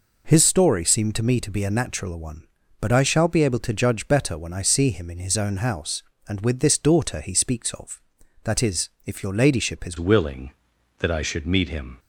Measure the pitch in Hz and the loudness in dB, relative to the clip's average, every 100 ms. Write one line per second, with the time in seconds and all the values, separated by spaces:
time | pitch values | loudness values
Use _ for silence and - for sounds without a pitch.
0 | _ _ - 160 - - 180 95 85 - | _ _ 4 6 6 4 4 2 0 0
1 | 107 107 113 123 107 101 101 107 120 - | 0 0 0 0 -2 -4 -2 -2 -2 -6
2 | 95 85 80 76 _ _ _ _ 107 123 | -8 -8 -10 -14 _ _ _ _ 2 2
3 | 135 160 170 170 143 120 - 104 123 113 | 4 2 2 4 2 0 -2 0 0 0
4 | - 143 - 80 82 92 95 - 139 95 | 0 0 0 -8 -8 -4 0 2 2 0
5 | 85 87 92 104 104 98 123 87 73 - | -10 -10 -4 -2 -2 -2 -4 -4 -6 -10
6 | _ _ - 101 113 127 147 - 143 165 | _ _ -10 -4 -2 2 2 2 4 2
7 | - 76 - 95 - 120 - - - - | 2 -8 -4 -2 -2 -4 -6 -10 -16 -20
8 | _ _ - _ - 104 113 85 - _ | _ _ -20 _ -4 0 0 -2 -6 _
9 | - - 101 98 139 127 - - 90 85 | -12 -8 -6 2 2 2 -4 -6 -10 -4
10 | 87 107 76 65 65 _ _ _ _ _ | 4 4 4 -8 -14 _ _ _ _ _
11 | 87 80 78 - 73 95 80 78 69 67 | -2 -2 -2 -4 0 0 0 -4 -10 -16